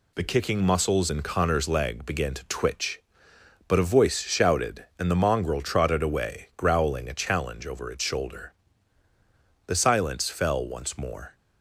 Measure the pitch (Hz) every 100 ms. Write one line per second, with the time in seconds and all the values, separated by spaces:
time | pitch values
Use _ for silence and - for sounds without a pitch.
0 | _ - 90 127 110 107 95 92 - 98
1 | 82 76 - - 85 76 69 80 65 57
2 | 67 73 71 67 - - - - - -
3 | _ _ - - - _ _ 92 87 127
4 | 90 - - - 98 73 58 - - -
5 | 87 87 101 110 82 71 73 90 82 80
6 | 78 73 57 - - - 87 82 78 65
7 | 60 65 - 95 62 57 65 64 62 60
8 | - 67 65 - - _ _ _ _ _
9 | _ _ _ _ _ _ - 92 127 117
10 | 80 64 - - 85 65 60 62 65 -
11 | 64 52 - _ _ _